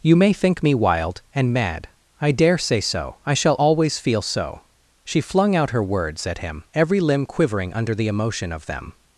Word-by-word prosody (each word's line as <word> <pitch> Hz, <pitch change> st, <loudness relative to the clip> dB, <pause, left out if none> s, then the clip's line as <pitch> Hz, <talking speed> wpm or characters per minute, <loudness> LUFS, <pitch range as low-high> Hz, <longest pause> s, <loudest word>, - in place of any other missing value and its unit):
You 165 Hz, +1 st, +7 dB
may 195 Hz, +4 st, +6 dB
think 185 Hz, -2 st, 0 dB
me 150 Hz, -2 st, +4 dB
wild 90 Hz, -6 st, 0 dB
and 130 Hz, -3 st, +1 dB
mad. 100 Hz, -10 st, -2 dB, 0.3 s
I 145 Hz, 0 st, +2 dB
dare 165 Hz, +5 st, +4 dB
say. 120 Hz, -7 st, 0 dB
so. -, -, -3 dB
I 145 Hz, -, 0 dB
shall 150 Hz, +3 st, +4 dB
always 155 Hz, +1 st, +3 dB
feel 110 Hz, -6 st, -1 dB
so!" -, -, -4 dB, 0.4 s
She 160 Hz, -, -1 dB
flung 190 Hz, +3 st, +2 dB
out 145 Hz, -6 st, +1 dB
her 115 Hz, -3 st, 0 dB
words 90 Hz, -5 st, -4 dB
at 85 Hz, -1 st, -6 dB
him, 80 Hz, -3 st, -10 dB
every 165 Hz, +5 st, +2 dB
limb 140 Hz, -4 st, +1 dB
quivering 105 Hz, -, -1 dB
under 115 Hz, 0 st, -3 dB
the 110 Hz, -1 st, -1 dB
emotion 105 Hz, -4 st, -3 dB
of 80 Hz, 0 st, -11 dB
them. -, -, -9 dB
125 Hz, 205 wpm, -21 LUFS, 95-160 Hz, 0.4 s, You